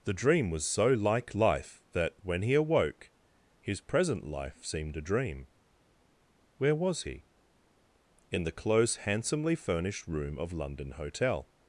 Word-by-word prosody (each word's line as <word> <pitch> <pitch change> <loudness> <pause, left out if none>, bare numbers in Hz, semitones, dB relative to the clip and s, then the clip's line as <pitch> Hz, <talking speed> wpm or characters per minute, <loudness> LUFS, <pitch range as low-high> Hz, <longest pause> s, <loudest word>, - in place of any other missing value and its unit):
The 105 - -1
dream 125 - +4
was 80 -1 -2
so 80 0 +4
like 115 -2 +2
life 110 +2 +2
that, - - 0
when 90 0 -2
he 120 +6 +2
awoke, 155 +2 +3 0.5
his 100 -1 -5
present 160 - +1
life 70 -2 -9
seemed 75 -1 -5
a - - -5
dream. 65 -3 -2 1.1
Where 145 +3 +4
was 180 0 0
he? - - -10 1.1
In 85 - 0
the 80 - -3
close, 110 +5 +3
handsomely 150 +11 0
furnished 95 - -3
room 75 -3 -5
of 85 +1 -5
London 70 -3 -7
hotel! - - -2
100 Hz, 145 wpm, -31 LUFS, 80-130 Hz, 1.1 s, dream